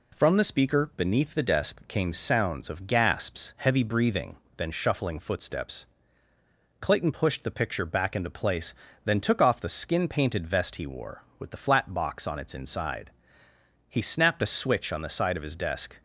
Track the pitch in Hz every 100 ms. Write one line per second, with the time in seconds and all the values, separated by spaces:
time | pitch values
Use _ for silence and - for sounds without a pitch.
0 | _ - 147 196 208 - 135 143 147 -
1 | 87 117 147 - 117 78 71 - - 107
2 | 90 82 - 120 95 71 - 85 95 117
3 | 113 - - - - - 135 131 113 117
4 | 120 98 50 - _ - 82 - - -
5 | 90 76 - 98 - 65 - - - _
6 | _ _ _ _ _ _ _ _ - 202
7 | 165 - 160 - 107 - 117 - 85 98
8 | 95 101 85 - 107 87 - - - -
9 | - 107 139 226 135 120 - - - 170
10 | 180 - 135 101 82 92 - - 76 64
11 | 53 - _ _ - - - 135 - 90
12 | 78 - - 76 71 67 65 90 80 58
13 | - _ _ _ - _ _ _ _ -
14 | - - 165 - 110 - 131 110 - 78
15 | 78 - 95 87 76 80 85 67 - -